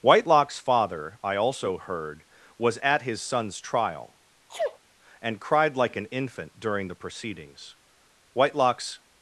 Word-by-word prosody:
Whitelock's 155 -8 +7
father - - 0
I - - 0
also - - 0
heard 75 -1 -8 0.3
was 120 0 +1
at 145 +2 +4
his 115 -5 -4
son's 115 -8 -3
trial, - - -3 1.0
and 115 -3 -4
cried 155 -2 +4
like 125 -3 +1
an 100 - -5
infant 130 +1 -7
during 100 -4 -3
the 90 - -11
proceedings. 80 -11 -11 0.6
Whitelock's 130 -1 +2
120 Hz, 125 wpm, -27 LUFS, 100-135 Hz, 1.0 s, Whitelock's